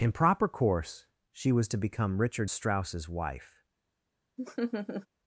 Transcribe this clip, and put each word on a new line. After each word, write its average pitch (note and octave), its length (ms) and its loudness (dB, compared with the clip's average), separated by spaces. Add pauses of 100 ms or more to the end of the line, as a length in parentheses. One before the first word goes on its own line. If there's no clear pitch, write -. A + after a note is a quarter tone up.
In A#2 100 4
proper F#3 360 4
course F#2 580 0 (260)
she - 200 0
was A#2+ 160 4
to A#2 100 -4
become G2 420 0
Richard A2+ 320 0
Strauss's F#2 600 -2
wife. E2 560 -8 (1600)